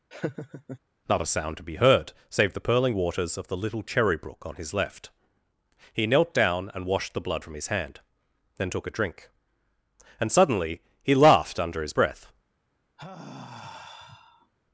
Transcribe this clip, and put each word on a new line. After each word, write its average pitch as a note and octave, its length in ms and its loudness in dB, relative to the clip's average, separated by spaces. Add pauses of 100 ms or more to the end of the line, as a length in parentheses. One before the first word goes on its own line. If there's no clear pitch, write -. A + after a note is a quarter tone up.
(1080)
Not F#2+ 120 2
a E2 60 -4
sound D#2+ 320 -4
to E2 40 -14
be E2 140 -10
heard A#2 360 4 (160)
save G2+ 240 0
the - 80 -6
purling B2 340 2
waters F2 420 -2
of F#2+ 120 -10
the F#2 80 -4
little G#2 260 -6
Cherry G2+ 340 2
Brook - 300 -14
on D2 80 -10
his E2 180 -10
left. - 380 -4 (840)
He A2 140 0
knelt D3 260 4
down F#2+ 420 2
and F#2 120 -6
washed F#2+ 260 0
the G2 80 -4
blood E2 240 -4
from D#2+ 120 -14
his D2+ 140 -10
hand, D#2+ 320 -6 (580)
then F#2 120 -2
took F#2 180 -6
a - 40 -6
drink. - 380 -6 (920)
And A2 120 -2
suddenly F2+ 500 2 (200)
he C#3 140 2
laughed C3 440 6
under E2+ 220 -2
his D2+ 120 -6
breath. - 420 -2 (2500)